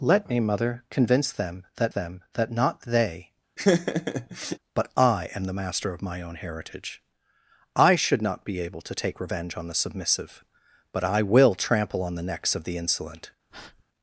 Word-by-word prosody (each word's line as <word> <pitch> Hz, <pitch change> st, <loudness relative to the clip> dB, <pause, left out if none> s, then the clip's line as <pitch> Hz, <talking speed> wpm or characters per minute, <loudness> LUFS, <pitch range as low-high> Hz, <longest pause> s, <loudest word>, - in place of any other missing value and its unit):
"Let 205 Hz, +11 st, +4 dB
me, 120 Hz, -1 st, +1 dB
mother, 115 Hz, +2 st, 0 dB
convince 130 Hz, +1 st, +3 dB
them 90 Hz, +1 st, -6 dB
that 115 Hz, -1 st, 0 dB
them 90 Hz, -1 st, -6 dB
that 115 Hz, 0 st, -1 dB
not 120 Hz, +3 st, 0 dB
they, 115 Hz, -7 st, 0 dB, 1.4 s
but -, -, -1 dB
I 115 Hz, -10 st, +4 dB
am 100 Hz, -, -5 dB
the 95 Hz, 0 st, -4 dB
master 95 Hz, -1 st, -3 dB
of -, -, -12 dB
my 90 Hz, -2 st, -6 dB
own 85 Hz, -1 st, -10 dB
heritage. 80 Hz, -1 st, -10 dB, 0.7 s
I -, -, +8 dB
should -, -, +2 dB
not -, -, -3 dB
be 90 Hz, -3 st, -4 dB
able 85 Hz, 0 st, -7 dB
to -, -, -8 dB
take -, -, -3 dB
revenge 85 Hz, 0 st, -5 dB
on 85 Hz, -, -7 dB
the 85 Hz, -, -9 dB
submissive, -, -, 0 dB, 0.5 s
but 95 Hz, -, -3 dB
I 100 Hz, +4 st, +2 dB
will 115 Hz, +2 st, +7 dB
trample 105 Hz, -2 st, 0 dB
on 90 Hz, -1 st, -4 dB
the 85 Hz, -, -6 dB
necks 95 Hz, -, 0 dB
of -, -, -5 dB
the 90 Hz, +1 st, -5 dB
insolent. 85 Hz, 0 st, -3 dB
95 Hz, 170 wpm, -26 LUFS, 90-115 Hz, 1.4 s, I